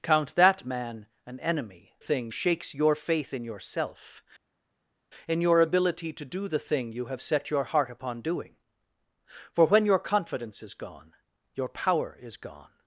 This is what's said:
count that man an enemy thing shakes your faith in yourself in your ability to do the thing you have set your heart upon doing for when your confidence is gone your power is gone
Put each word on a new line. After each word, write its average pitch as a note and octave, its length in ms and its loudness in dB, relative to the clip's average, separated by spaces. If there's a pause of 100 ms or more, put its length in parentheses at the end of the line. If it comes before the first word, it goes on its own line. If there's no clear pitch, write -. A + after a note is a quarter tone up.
count D#3 320 2
that F#3 320 6
man A#2+ 400 -6 (220)
an B2+ 140 -12
enemy A#2+ 560 -4
thing B2 340 -2
shakes E3 460 0
your D3+ 200 4
faith D#3 380 -2
in B2 100 -6
yourself - 760 -6 (1080)
in E3 140 0
your E3+ 180 6
ability E3 540 2
to - 100 -10
do F#3 240 -6
the D#3 120 0
thing B2 340 -2
you A#2+ 120 -4
have C3+ 140 -8
set - 300 0
your C#3 160 0
heart C#3+ 240 2
upon A#2+ 320 -8
doing D#3 340 -4 (960)
for E3 160 6
when G#3+ 160 6
your G3 160 4
confidence C3 640 -2
is G#2 120 -8
gone D#2 380 -12 (420)
your C3 140 -4
power D#3+ 520 0
is A#2+ 180 -10
gone D2 320 -14 (160)